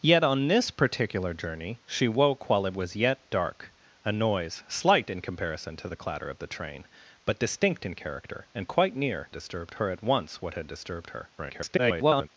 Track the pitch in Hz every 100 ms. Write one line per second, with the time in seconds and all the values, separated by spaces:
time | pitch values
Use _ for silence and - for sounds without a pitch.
0 | 147 170 151 135 143 220 247 - 131 -
1 | 113 98 92 82 85 80 85 117 - -
2 | 123 113 143 131 - 104 98 92 90 104
3 | 120 135 _ 95 85 - - _ - _
4 | 107 107 113 98 82 - - - 175 196
5 | - 90 - 90 85 78 - 80 90 82
6 | - 73 73 69 82 - 78 73 - -
7 | - - - - 160 - 202 165 98 87
8 | - 69 - - - 107 95 - 190 131
9 | 139 85 - - - 90 85 - 104 90
10 | 107 131 73 - 87 87 73 71 - 85
11 | - - - - 71 - - - 82 85
12 | 147 143 139